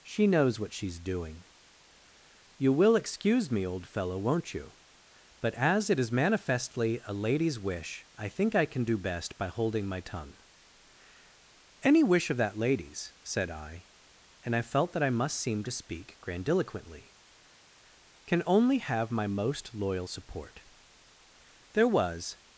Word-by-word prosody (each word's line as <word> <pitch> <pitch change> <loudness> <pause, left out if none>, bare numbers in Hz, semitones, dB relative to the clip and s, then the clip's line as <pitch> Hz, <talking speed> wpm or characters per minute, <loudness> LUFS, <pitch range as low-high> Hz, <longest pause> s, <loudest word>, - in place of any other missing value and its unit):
She 210 -1 +2
knows 140 - +4
what 105 - -6
she's 90 -5 -7
doing. 85 -2 -7 1.1
You 135 -1 +4
will 200 +10 +7
excuse 220 - +1
me, 100 -5 0
old 90 -1 -7
fellow, 95 -2 -4
won't 145 - -1
you; - - -10 0.7
but 115 -1 0
as 185 - +2
it - - +3
is 120 -3 0
manifestly 125 - +1
a 100 - -6
lady's 135 +7 0
wish, 90 -5 -7
I 105 -2 -6
think 210 - 0
I 165 - +6
can 145 -5 -3
do 115 -1 +1
best 90 -3 -5
by 100 - -3
holding 110 +2 -2
my 95 -1 -5
tongue." - - -12 1.5
"Any 305 +4 +8
wish 180 - +4
of - - -2
that 105 -4 0
lady's," 115 - -2
said 95 -2 -2
I, 80 +3 -13 0.5
and 120 -1 -1
I 115 - +1
felt 140 +9 0
that 170 - 0
I 140 - +3
must 125 +5 0
seem 105 -4 -2
to 125 - -6
speak 125 - -7
grandiloquently, 90 0 -4 1.1
"can 175 0 +1
only 240 +9 +5
have 115 - -2
my 110 -3 -1
most 105 +5 -3
loyal 95 -3 -3
support." - - -11 1.1
There 225 +3 +6
was 85 - 0
115 Hz, 150 wpm, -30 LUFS, 95-155 Hz, 1.5 s, Any